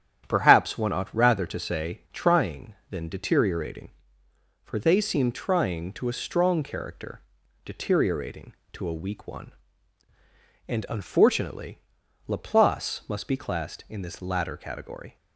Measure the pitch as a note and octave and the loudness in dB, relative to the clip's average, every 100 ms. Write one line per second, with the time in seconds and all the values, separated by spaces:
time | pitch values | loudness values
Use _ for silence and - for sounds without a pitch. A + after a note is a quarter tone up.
0 | _ _ - G2+ D3 A#2+ - - G#2+ E2+ | _ _ 0 6 10 10 8 -2 0 0
1 | G2 A2 A#2+ G2+ F2+ E2+ - E2 E2 - | -2 4 4 4 -2 -6 -4 -2 -2 -6
2 | _ - F3 E3+ G2 C#2 G1+ - _ F2+ | _ 0 4 4 2 -4 -14 -20 _ -8
3 | E2 F#2+ - D#3+ G#2+ E2+ C#2 A1 - - | -6 -6 0 2 2 0 -4 -10 -14 -20
4 | _ _ _ _ _ _ - G#2+ D#3+ F#3+ | _ _ _ _ _ _ -6 0 2 2
5 | - D3+ B2 - - F#3 A2 E2+ F2 - | 0 0 0 -2 0 0 2 -2 -6 -4
6 | B2 A#2+ - E3+ F3+ F3 C#3+ F2 - - | -6 -6 -4 2 2 2 -2 -6 -8 -10
7 | - - _ _ _ _ - - - F3+ | -14 -14 _ _ _ _ -14 -10 0 2
8 | G#2+ D#2+ B1+ - - - _ - F2+ E2 | 2 0 -4 -10 -16 -20 _ -6 -4 -4
9 | F#2 G#2+ - - - - _ _ _ _ | -6 -8 -10 -12 -14 -20 _ _ _ _
10 | _ _ _ _ _ _ - A2 - A2+ | _ _ _ _ _ _ -6 -4 -4 -8
11 | - - A3+ - F2 - D#2 - _ _ | -2 4 4 4 -6 -8 -12 -14 _ _
12 | _ _ - G2+ - A3 E3 D2 - - | _ _ -6 -6 2 4 4 2 -8 -12
13 | - G#2 - C3+ - E2+ D2 - - G#2+ | -6 -8 -4 -6 -2 -4 -6 -12 -12 -10
14 | F2 - F#2 F#2 D#2+ D2 - A#1 - - | -8 -8 -4 -2 -2 -6 -10 -10 -10 -12
15 | - _ _ | -14 _ _